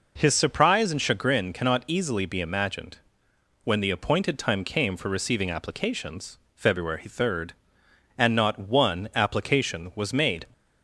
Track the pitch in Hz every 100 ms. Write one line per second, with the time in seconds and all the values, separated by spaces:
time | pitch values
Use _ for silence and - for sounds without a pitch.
0 | _ - 151 - 147 - 156 202 214 151
1 | - 101 127 131 92 - 127 127 - 175
2 | 165 107 92 92 85 98 98 - 85 -
3 | _ _ _ _ _ _ - 104 98 90
4 | - 160 190 147 - 98 92 - 113 90
5 | 98 95 - 117 92 82 - - 214 254
6 | - - - - _ _ 110 90 82 80
7 | 101 - 123 87 82 - _ _ _ _
8 | _ - 117 113 107 107 98 131 117 87
9 | 101 123 104 110 - 139 - 82 90 104
10 | 104 131 151 82 - _ _ _